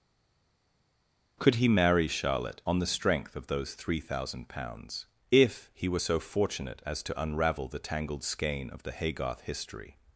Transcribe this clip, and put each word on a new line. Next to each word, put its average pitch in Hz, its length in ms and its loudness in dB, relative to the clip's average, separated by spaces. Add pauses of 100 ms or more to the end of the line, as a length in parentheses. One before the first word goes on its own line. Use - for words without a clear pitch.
(1400)
Could 127 160 6
he 120 140 4
marry 87 400 6
Charlotte 64 580 -2
on 87 120 2
the 87 80 0
strength - 500 0
of 69 100 -10
those 69 260 -4
three 80 280 -4
thousand 65 480 -8
pounds, 58 580 -12 (240)
if 127 420 6
he - 140 -4
were 87 140 0
so 82 200 0
fortunate 78 680 -4
as 73 160 -6
to - 200 -6
unravel 78 460 0
the 69 100 -8
tangled 76 460 -6
skein 71 460 -4
of - 140 -14
the 64 80 -8
Haygarth 69 500 -4
history? - 560 -10 (160)